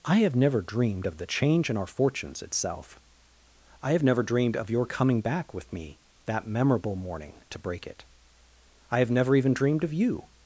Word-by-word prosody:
I 180 +7 +4
have 205 - +3
never 130 -3 +4
dreamed 105 -1 -2
of 80 - -4
the 85 - -9
change 155 +6 +2
in 110 - -1
our 100 - -3
fortunes 130 +8 -2
itself; - - -4 0.8
I 130 - -1
have 170 -1 +2
never 125 -2 +4
dreamed 120 0 +1
of 110 - -5
your 120 +1 +1
coming 125 -1 +1
back 145 - -4
with 90 - -11
me 80 -6 -11 0.3
that 110 0 -3
memorable 115 -3 +1
morning 80 -5 -10
to - - -11
break 90 -1 -8
it; - - -16 0.9
I 120 - +1
have 125 -1 +3
never 125 +2 +4
even 135 -1 +4
dreamed 145 +5 +1
of 155 -2 -4
you. 230 +8 -1
125 Hz, 195 wpm, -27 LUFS, 105-135 Hz, 0.9 s, I